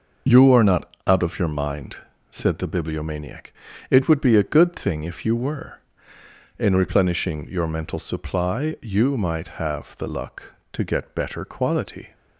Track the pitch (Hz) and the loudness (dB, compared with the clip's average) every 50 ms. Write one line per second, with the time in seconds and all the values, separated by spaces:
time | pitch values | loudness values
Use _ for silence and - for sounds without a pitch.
0 | _ _ _ _ _ - 113 127 135 135 127 120 110 101 92 - - _ _ _ | _ _ _ _ _ 6 6 8 8 8 6 6 6 4 4 2 -2 _ _ _
1 | _ - 95 90 87 85 - - 90 80 76 73 71 73 71 76 65 - - - | _ 2 2 2 2 -4 -2 -2 -2 -2 -2 -2 -4 -4 -4 -8 -10 -12 -14 -16
2 | - _ _ _ _ _ - - - 101 80 - 92 80 98 90 78 80 78 76 | -18 _ _ _ _ _ -10 -2 -2 -2 0 0 -6 -4 -4 -4 -4 -2 -4 -4
3 | 76 78 78 76 76 64 52 - _ - _ _ - - - - - _ 143 135 | -4 -4 -6 -6 -8 -10 -14 -16 _ -20 _ _ -20 -20 -20 -20 -4 _ 2 2
4 | 131 - 156 139 - 127 113 104 98 - - 147 175 175 - - - 101 80 76 | 4 4 0 2 4 4 4 4 4 4 4 4 4 4 0 -6 -4 -4 -4 -2
5 | 76 85 87 - - 110 117 117 123 143 151 139 - - - _ _ _ _ _ | -6 -8 -8 -4 -2 -2 -2 -2 -2 -6 -6 -8 -12 -14 -16 _ _ _ _ _
6 | _ _ - - - - - - _ _ _ - 120 101 95 92 92 - - 107 | _ _ -20 -20 -20 -20 -20 -20 _ _ _ 0 2 2 4 4 2 4 2 2
7 | 92 90 85 - - 90 78 76 73 64 85 90 85 80 80 80 80 - - 80 | 2 2 0 -2 -4 -4 -4 -6 -8 -6 -4 -2 -2 -2 -2 -4 -4 -6 -6 -8
8 | - - - 90 - - - 92 87 90 95 120 147 156 - _ - 113 95 101 | -6 -6 -8 -6 -6 -4 -2 -2 -2 -2 -2 -2 -4 -6 -6 _ -8 -2 0 2
9 | 117 139 143 120 98 85 82 80 82 - - - 82 78 73 71 65 - - - | 2 2 0 -2 -2 -2 -2 -4 -6 -10 -8 -6 -4 -4 -4 -6 -8 -14 -10 -10
10 | - 80 76 67 62 - _ - - - _ _ _ _ - - 104 - 85 73 | -8 -6 -6 -6 -8 -8 _ -20 -20 -20 _ _ _ _ -6 -6 -2 -2 -2 -4
11 | - _ _ 80 73 71 - 85 90 _ - - 127 139 165 151 101 - - - | -4 _ _ -6 -4 -4 -6 -10 -10 _ -6 -4 -2 -2 -2 -2 -4 -6 -12 -16
12 | - - _ _ _ _ _ | -16 -16 _ _ _ _ _